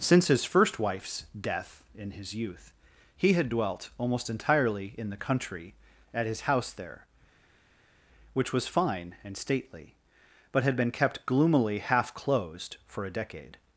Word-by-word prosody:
Since 175 0 +8
his 135 -4 +5
first 185 - +5
wife's 95 -5 -3
death - - -5
in 100 -2 -10
his 100 -1 -9
youth, 95 - -8 0.4
he 190 +2 +5
had 170 -8 +2
dwelt 115 -4 -2
almost 120 -1 -1
entirely 110 -5 +2
in 110 -3 -6
the 100 - -9
country 120 -10 -3 0.4
at 115 0 -1
his 110 0 -4
house 135 -5 +1
there, - - -13 1.3
which - - 0
was - - 0
fine 85 0 -1
and 100 -1 -11
stately, 135 -2 -4 0.6
but 135 -1 +2
had 140 -2 +3
been 120 -1 +1
kept 140 +2 0
gloomily 130 -6 +4
half 120 +3 +2
closed 95 - -2
for - - -7
a - - -8
decade. - - -8
115 Hz, 155 wpm, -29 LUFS, 100-135 Hz, 1.3 s, Since